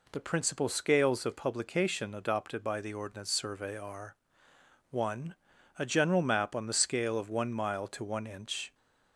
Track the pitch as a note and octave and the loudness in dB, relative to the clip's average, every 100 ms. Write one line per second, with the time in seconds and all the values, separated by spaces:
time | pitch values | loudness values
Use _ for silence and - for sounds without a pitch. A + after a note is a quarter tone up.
0 | _ C#3 - E3 - - C3+ - - D3 | _ -10 -2 0 0 0 -2 0 4 6
1 | C#3 B2 A#2+ - C3+ A#2 A#2 F3 F#3 - | 6 4 -2 -2 -4 -2 -2 0 0 -2
2 | G#2 G#2 G2 G#2+ - A#2 A2 G#2+ G#2+ G#2 | -4 -4 0 0 -2 -6 -2 -4 -4 -6
3 | G#2 G#2 G2+ - G#2+ G2 G2+ G#2+ G2+ G2 | -8 -8 -4 -2 -2 -6 -6 -6 -10 -10
4 | G#2+ - _ _ - - - _ _ B2 | -12 -16 _ _ -20 -20 -20 _ _ -2
5 | A2 G#2+ D#3+ - _ _ _ - C3+ D#3+ | 0 -2 -8 -12 _ _ _ -6 2 4
6 | D#3 F#3 C#3 G#2+ G#2 A#2+ A2 A2+ - B2 | 6 4 4 2 2 -2 0 2 2 2
7 | A#2 A2+ G2+ A2+ A#2+ A2+ G#2+ G2+ G#2 - | 2 0 0 0 0 0 0 -2 -4 -8
8 | G#2 G#2+ A2 G2 G#2+ - - _ _ _ | -4 -4 -4 -10 -8 -6 -8 _ _ _
9 | _ | _